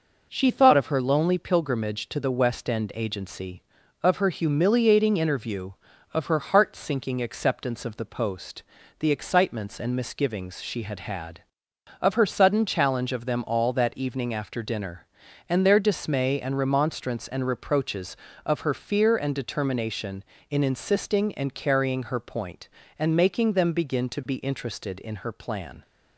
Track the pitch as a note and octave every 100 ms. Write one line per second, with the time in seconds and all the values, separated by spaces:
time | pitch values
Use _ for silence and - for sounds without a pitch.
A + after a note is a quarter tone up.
0 | _ _ _ - C4 - C4 C#3+ - C#3
1 | B2+ D3 E3+ F3+ - F3 C#3 A#2 G#2+ G#2+
2 | - C#3+ C3+ B2+ B2 A#2+ - A2+ G#2 -
3 | A2 G#2 F#2+ - F#2+ F2+ _ _ _ _
4 | F3+ - F#3+ - D#3+ D3 F#3 A#3+ A3+ G#3+
5 | G#3+ G3 D#3+ C#3 A2+ G2 F#2 - _ -
6 | _ E3 - D#3 - G3+ G#3+ - - C#3
7 | C3+ B2+ A#2+ - C#3+ - B2+ A#2 A#2+ -
8 | A2+ - A2 F#2 - - _ - - _
9 | D#3 D3 - F3+ F#3+ A#2 G#2 - A#2 B2
10 | A#2+ - C3+ G#2+ F#2 - - A#2+ G#2 G2+
11 | - F#2+ E2 E2 _ _ _ _ - -
12 | G3 A#3 G3+ - F#3+ G#3 G#3+ - C#3 C3
13 | B2+ B2+ A#2 A#2+ - A#2 A#2+ B2+ A#2+ -
14 | C3 B2+ B2 A2 G#2 A#2+ G#2+ G#2+ F#2+ E2+
15 | _ _ - - _ F3+ F#3+ G#3 G3+ -
16 | - C#3 B2+ C#3 C3+ C#3 C3+ C#3 D#3 -
17 | C3 A#2+ - C3 B2+ B2 - C#3+ C3 G2
18 | F2+ - - - - D3+ D#3 C3 - G#3
19 | A3 A#3 D3 C#3 C3+ - C#3 B2+ A2+ -
20 | G2+ G2 - - _ C#3+ C#3 C3 - G3+
21 | - G3+ G#3 - C#3 - D3 C3+ C3+ C3
22 | A#2+ B2 - A#2 F#2 E2+ - - - -
23 | D#3 D#3+ F#3 - A3+ F#3+ E3+ D#3+ D3 B2+
24 | B2 - C3+ C3+ C3+ C#3 A#2 - G2+ F2+
25 | A2 G#2 A#2 - - G#2 D#2 - _ _
26 | _